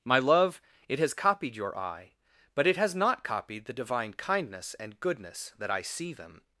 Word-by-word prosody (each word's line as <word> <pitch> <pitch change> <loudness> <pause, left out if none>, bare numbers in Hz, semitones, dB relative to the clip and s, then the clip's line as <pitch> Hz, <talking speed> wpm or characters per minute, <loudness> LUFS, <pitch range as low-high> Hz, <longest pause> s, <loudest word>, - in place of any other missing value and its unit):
My 130 +2 +6
love, 170 +7 +5 0.3
it 135 - -2
has 155 -3 +3
copied 200 - +2
your 100 -2 -5
eye, - - -8 0.4
but 145 - +4
it 185 -1 +6
has 205 -2 +2
not 200 +2 +3
copied 110 0 -5
the - - -8
divine 120 -4 -3
kindness 145 - -2
and 110 -1 -13
goodness 100 - -4
that - - -4
I - - 0
see 170 0 -6
them!" 80 - -18
130 Hz, 190 wpm, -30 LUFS, -, 0.4 s, My